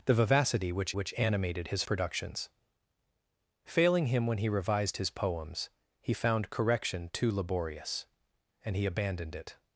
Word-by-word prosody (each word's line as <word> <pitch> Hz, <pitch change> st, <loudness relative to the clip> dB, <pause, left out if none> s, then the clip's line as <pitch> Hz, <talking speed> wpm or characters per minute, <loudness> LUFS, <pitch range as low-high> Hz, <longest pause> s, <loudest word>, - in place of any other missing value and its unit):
The 130 Hz, -, +6 dB
vivacity 115 Hz, -5 st, +4 dB
which 95 Hz, +1 st, -2 dB
which 100 Hz, -1 st, -3 dB
animated 95 Hz, -7 st, +1 dB
his 100 Hz, 0 st, 0 dB
productions 95 Hz, -5 st, -2 dB, 1.2 s
failing 175 Hz, -1 st, +4 dB
him 120 Hz, -1 st, +2 dB
when 115 Hz, -2 st, 0 dB
he 110 Hz, +2 st, 0 dB
revised 105 Hz, -1 st, +1 dB
his 95 Hz, -3 st, -1 dB
poems, 85 Hz, -4 st, -4 dB, 0.3 s
he -, -, -1 dB
found 110 Hz, -3 st, +1 dB
correction 110 Hz, -7 st, 0 dB
too 120 Hz, -, +1 dB
laborious, 85 Hz, -6 st, -3 dB, 0.6 s
and 105 Hz, -4 st, -3 dB
he 100 Hz, 0 st, +1 dB
abandoned 90 Hz, -4 st, -3 dB
it. -, -, -11 dB
100 Hz, 140 wpm, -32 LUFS, 90-115 Hz, 1.2 s, The